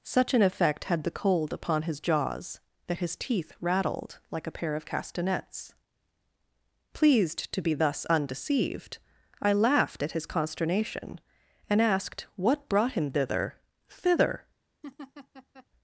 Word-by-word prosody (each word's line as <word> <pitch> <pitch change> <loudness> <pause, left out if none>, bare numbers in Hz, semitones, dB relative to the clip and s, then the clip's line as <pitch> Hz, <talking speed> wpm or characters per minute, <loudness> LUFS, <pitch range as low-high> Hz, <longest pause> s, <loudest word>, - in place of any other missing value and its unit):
Such 255 +1 +2
an 245 - +6
effect 185 -6 +3
had 170 -4 0
the 170 - -2
cold 175 -6 +1
upon 155 -2 -1
his 160 -3 -4
jaws, 155 -3 -1 0.3
that 175 - -2
his 175 -2 -3
teeth 200 - -3
rattled 180 +2 -1
like 160 - -6
a - - -4
pair 155 -2 -3
of 155 0 -5
castanets. 185 +3 -4 1.2
Pleased 225 - +3
to 190 - -1
be 165 -3 +1
thus 150 -1 0
undeceived, 160 - -1 0.4
I 205 0 +4
laughed 225 - +3
at 150 - -2
his 165 -1 -3
consternation, 165 +6 -2 0.5
and 210 +1 +4
asked 195 -4 0
what 265 +9 +1
brought 210 +6 +3
him 150 -4 -1
thither 135 -1 -1 0.3
thither? 355 -1 +2
175 Hz, 135 wpm, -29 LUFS, 155-210 Hz, 1.2 s, an